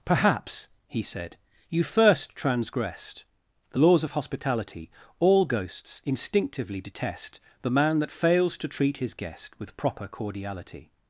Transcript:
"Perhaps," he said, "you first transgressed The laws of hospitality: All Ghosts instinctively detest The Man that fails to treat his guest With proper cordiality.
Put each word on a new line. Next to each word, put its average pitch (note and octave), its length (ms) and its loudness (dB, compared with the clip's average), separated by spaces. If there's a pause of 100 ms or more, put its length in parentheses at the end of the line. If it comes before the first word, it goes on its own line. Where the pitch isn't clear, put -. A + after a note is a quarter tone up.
"Perhaps," - 640 0 (200)
he A2 160 -4
said, - 340 -10 (320)
"you E3 140 0
first G#3+ 500 4
transgressed A#2+ 880 -4 (460)
The - 100 -4
laws D#3+ 280 6
of D3 80 -4
hospitality: B2 800 -4 (280)
All F#3+ 280 6
Ghosts - 580 -6
instinctively B2+ 760 -2
detest - 600 -8 (220)
The B2 100 -2
Man D3+ 280 2
that D3+ 120 -4
fails F3 460 2
to D3+ 100 -6
treat C#3+ 300 0
his B2 160 -4
guest - 440 -12
With - 200 -12
proper B2 280 -2
cordiality. G2 840 -10 (200)